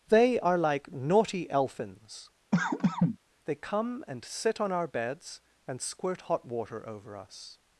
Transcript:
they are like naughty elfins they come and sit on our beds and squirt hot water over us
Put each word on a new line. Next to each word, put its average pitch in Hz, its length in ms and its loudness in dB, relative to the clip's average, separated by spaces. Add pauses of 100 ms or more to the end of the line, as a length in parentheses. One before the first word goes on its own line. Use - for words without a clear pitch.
they 240 300 6
are 180 180 2
like 151 340 0
naughty 170 580 2
elfins 127 800 -4 (1160)
they 151 100 -2
come 233 520 -4
and 127 180 -10
sit - 340 -2
on 202 120 0
our 175 160 0
beds 131 520 -6 (280)
and 127 140 -8
squirt - 400 -6
hot - 240 -2
water 117 420 -8
over 104 280 -12
us - 420 -18 (220)